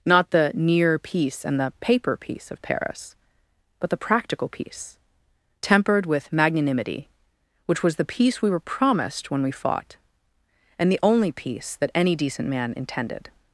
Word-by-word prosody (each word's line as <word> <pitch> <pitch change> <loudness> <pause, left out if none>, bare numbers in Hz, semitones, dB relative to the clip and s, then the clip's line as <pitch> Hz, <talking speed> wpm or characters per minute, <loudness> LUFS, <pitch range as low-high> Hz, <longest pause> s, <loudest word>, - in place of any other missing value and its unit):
Not 180 +1 +6
the 155 -4 +4
"near" 165 0 +4
peace 150 -6 -3
and 140 - -1
the 135 -1 -1
paper 245 +1 +1
peace - - -11
of - - -13
Paris; - - -5 0.6
but - - -4
the - - -2
practical - - 0
peace, - - -11 0.6
tempered 205 -1 +4
with 150 -2 -2
magnanimity, 155 -4 +1 0.6
which 170 +1 0
was 165 -3 +2
the 170 - -1
peace 245 -1 +1
we 210 - +3
were 175 -3 0
promised 265 +8 0
when 140 -1 -1
we 135 - -1
fought, - - -4 0.8
and 175 +1 +3
the - - +2
only 215 -5 +4
peace 125 - -8
that 145 - -2
any 175 +1 +3
decent 145 -3 -3
man 125 -3 -2
intended. 125 -2 -7
165 Hz, 160 wpm, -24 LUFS, 140-185 Hz, 0.8 s, Not